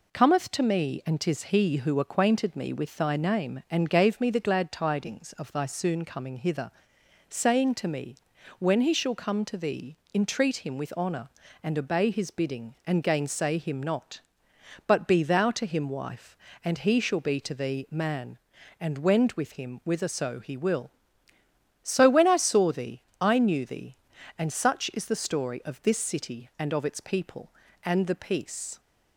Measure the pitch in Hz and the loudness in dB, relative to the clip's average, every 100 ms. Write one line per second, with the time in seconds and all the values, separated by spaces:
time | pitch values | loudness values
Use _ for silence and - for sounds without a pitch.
0 | _ - 262 359 - - 247 196 143 131 | _ 4 6 6 0 -2 0 2 0 -4
1 | - 156 - 147 - 202 196 139 135 139 | -2 -2 0 -2 0 2 2 0 0 0
2 | 139 - 202 220 202 139 127 131 151 - | 0 2 4 2 0 -4 -6 -4 -6 -2
3 | 151 147 170 220 131 131 - 165 165 175 | -2 0 0 -2 -4 -10 -4 -2 2 4
4 | 208 214 247 226 208 185 175 - 160 147 | 4 2 -2 0 0 0 -2 -4 -2 -2
5 | 120 107 - - 147 147 139 - 180 165 | -6 -14 -16 -14 -8 -4 -4 -2 -2 -2
6 | 165 - 131 127 165 151 117 _ _ _ | -6 -8 -10 -4 -4 -4 -8 _ _ _
7 | _ _ _ - 240 247 262 240 180 147 | _ _ _ 0 2 4 2 0 -4 -4
8 | 123 131 _ _ - - 180 208 269 330 | -8 -16 _ _ -20 -2 2 4 4 2
9 | 269 233 - 202 214 190 160 135 127 156 | 0 -2 -2 -2 -4 -4 -6 -6 -10 -18
10 | _ 202 202 - 269 - 160 131 147 - | _ 0 0 2 0 0 -6 -6 -6 -4
11 | 180 147 113 _ - - 156 151 135 170 | -4 -4 -10 _ -20 -10 -4 -4 0 0
12 | 220 214 180 - 160 127 113 - - 180 | 2 0 -4 -4 -4 -4 -10 -12 0 0
13 | 170 156 143 - 156 160 160 135 147 147 | 2 0 0 -2 -2 -2 -4 -4 -4 -6
14 | _ - _ _ _ _ - - - 196 | _ -20 _ _ _ _ -20 -16 2 2
15 | 175 180 151 180 220 - 202 160 143 135 | 4 2 4 2 2 -2 -4 -4 -4 -6
16 | 127 120 - _ - - 170 170 196 240 | -8 -10 -16 _ -20 -8 -4 0 2 2
17 | - 175 147 143 - 135 135 135 131 156 | 2 -2 0 -4 -6 -6 -4 -4 -4 -4
18 | 160 143 120 123 _ _ - _ 160 139 | -2 -4 -8 -16 _ _ -20 _ -6 0
19 | 165 208 247 - 143 - 127 123 - 165 | 4 4 4 0 -8 -8 -12 -8 -4 -2
20 | 131 - 135 123 110 131 180 156 123 _ | -2 -4 -4 -6 -10 -4 -2 -2 -4 _
21 | _ _ _ _ _ _ _ _ - - | _ _ _ _ _ _ _ _ -6 6
22 | 262 277 359 359 - 214 180 139 120 120 | 8 8 6 6 4 4 4 0 -8 -12
23 | _ _ 190 247 226 147 123 131 123 - | _ _ 2 4 4 2 -2 -8 -12 -18
24 | _ - - - 160 - - 143 - 220 | _ -20 -20 -6 -4 2 0 0 -6 -6
25 | - 220 - 151 127 123 - 131 - 226 | -4 -4 -2 -2 -2 -6 -10 -2 0 0
26 | - 156 - 120 120 - 151 151 143 - | -2 -6 -8 -12 -14 -6 -4 -2 -4 -6
27 | - 190 - - - _ _ _ 175 180 | -6 -4 -4 -14 -18 _ _ _ 0 0
28 | 185 180 - 175 - - - - _ _ | 0 -4 -2 -4 -4 -12 -12 -14 _ _
29 | _ | _